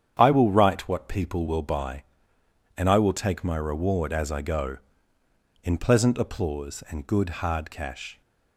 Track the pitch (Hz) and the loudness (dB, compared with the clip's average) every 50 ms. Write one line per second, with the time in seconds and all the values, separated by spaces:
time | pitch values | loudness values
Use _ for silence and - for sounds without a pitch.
0 | _ _ _ - 117 135 147 139 123 107 92 107 104 95 85 90 - - 92 82 | _ _ _ 4 6 6 8 6 4 6 6 6 6 6 4 0 -6 -6 -6 -6
1 | - - - 104 87 85 - 87 82 78 80 80 78 - 80 71 69 65 65 71 | -6 -6 -4 -4 -4 -4 -4 -4 -2 -2 -2 -4 -2 -4 -4 -4 -4 -6 -10 -12
2 | _ _ _ _ _ _ _ _ _ _ _ _ _ _ _ - 90 95 98 107 | _ _ _ _ _ _ _ _ _ _ _ _ _ _ _ -2 2 4 4 4
3 | 107 98 90 - - 101 90 - - 87 82 78 76 76 76 78 87 98 98 90 | 4 2 0 0 -2 -4 -4 -2 -4 -4 -4 -2 -4 -4 -4 -2 -2 -2 0 -2
4 | 80 76 80 80 78 71 76 71 71 78 80 76 69 65 67 - _ _ _ _ | -2 -2 -2 -4 -2 -2 -4 -6 -4 -4 -4 -4 -4 -6 -8 -12 _ _ _ _
5 | _ _ _ _ _ _ _ _ _ _ _ _ _ 90 87 - - - 123 113 | _ _ _ _ _ _ _ _ _ _ _ _ _ -2 -2 -2 4 4 4 4
6 | 117 123 123 127 120 - - - 95 80 73 73 71 71 - - - - 80 76 | 4 2 2 0 -4 -6 -4 -6 -4 -4 -4 -8 -10 -12 -14 -16 -14 -10 -10 -10
7 | 71 - 107 101 101 87 82 - - 85 82 80 78 - - - 78 67 67 - | -6 -2 0 0 0 -2 -4 -6 -4 -4 -4 -4 -6 -10 -10 -10 -10 -10 -10 -12
8 | - - - _ _ _ _ _ _ _ _ | -16 -18 -18 _ _ _ _ _ _ _ _